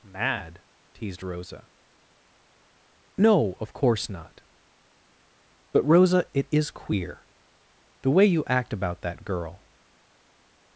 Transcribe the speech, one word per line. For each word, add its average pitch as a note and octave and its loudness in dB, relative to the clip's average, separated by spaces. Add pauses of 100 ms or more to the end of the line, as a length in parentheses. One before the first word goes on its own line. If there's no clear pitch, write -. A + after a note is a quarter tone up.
"Mad?" F#2+ -8 (320)
teased F#2+ -10
Rosa. F2+ -10 (1500)
"No, F3+ 4
of - -8
course A#2+ 0
not. F2 -14 (1300)
But - 4
Rosa, F3+ 4
it C3+ -2
is D3+ 0
queer, - -8 (760)
the C3 2
way F#3+ 6
you E3 0
act B2+ -2
about F#2 -4
that E2+ -8
girl." F2 -6 (1040)